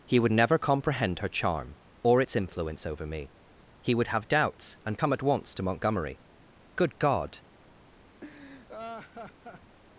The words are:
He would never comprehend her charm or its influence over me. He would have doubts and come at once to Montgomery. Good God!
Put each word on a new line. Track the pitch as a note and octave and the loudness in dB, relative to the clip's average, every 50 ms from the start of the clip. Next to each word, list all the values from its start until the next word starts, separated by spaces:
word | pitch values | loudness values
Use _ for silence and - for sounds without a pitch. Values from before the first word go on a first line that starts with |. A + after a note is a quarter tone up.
| _ | _
He | - C3 A#2+ | 4 4 4
would | A#2 A2+ | 6 6
never | A2 A2 A#2 - D#3+ | 6 4 6 6 4
comprehend | D#3 - - C#3 C#3 - D#3 C3+ C3 A#2+ F#2+ F2 - | 2 4 2 2 2 2 -2 0 0 0 -2 0 -2
her | G#2 | -4
charm | F#2+ - - - F#2+ E2 D2+ B1 B1 D2 - - - - - - | -4 -4 -2 0 0 0 -2 -6 -8 -14 -18 -20 -20 -20 0 4
or | A#2+ A#2+ B2+ | 4 6 6
its | C3+ - - | 4 2 0
influence | A#2 F#2+ F2+ - F2+ E2 D#2 D#2 - - | -2 -2 -2 -4 -4 -4 -4 -4 -6 -6
over | E2+ D#2 - D#2+ | -6 -6 -6 -6
me. | D2+ D#2+ D#2 C#2+ C2+ - - - - - - - - - - | -6 -6 -8 -8 -12 -16 -20 -20 -20 -20 -20 -20 -20 -20 -6
He | - - A#2+ | -2 0 2
would | A#2 A#2 - | 2 2 0
have | A2+ A2 G#2+ - | 0 -4 0 2
doubts | D3 D3+ C#3+ G2+ - - - - - - - | 2 2 2 0 -2 -6 -10 -10 -10 -8 -6
and | A2 G#2 | -6 -2
come | - D#3 D3+ C3+ | 0 0 0 0
at | B2 C3+ | 0 2
once | C#3 C#3 G#2+ - - - | 0 0 0 -2 -4 -4
to | G#2+ F#2+ | -2 -2
Montgomery. | F#2 F#2 D#2 - G#2+ G#2+ F#2 D#2 C#2 B1+ - - - - - - - - - - - - | -2 -2 0 0 0 0 0 -2 -4 -8 -12 -18 -20 -20 -20 -20 -20 -20 -20 -20 -14 -2
Good | - F3+ C#3 - - | 0 0 0 0 0
God! | - C#3+ B2+ F#2+ D2 D2 - - - - - - - - - - - - - - - - - - C#4+ D4+ D4+ D4 C#4+ C4+ C4+ C4+ A#3 - - A3 A3+ A3+ A#3 A3 - - - A#3 A3 F3+ - - - A#3+ F#3 - - - - - - - - | 0 2 2 0 -2 -4 -10 -16 -20 -20 -20 -20 -20 -20 -20 -20 -20 -20 -20 -20 -20 -20 -20 -18 -18 -18 -18 -20 -20 -20 -20 -20 -18 -16 -14 -12 -12 -12 -12 -14 -16 -16 -16 -16 -16 -16 -18 -18 -20 -18 -18 -18 -20 -20 -20 -20 -20 -20 -20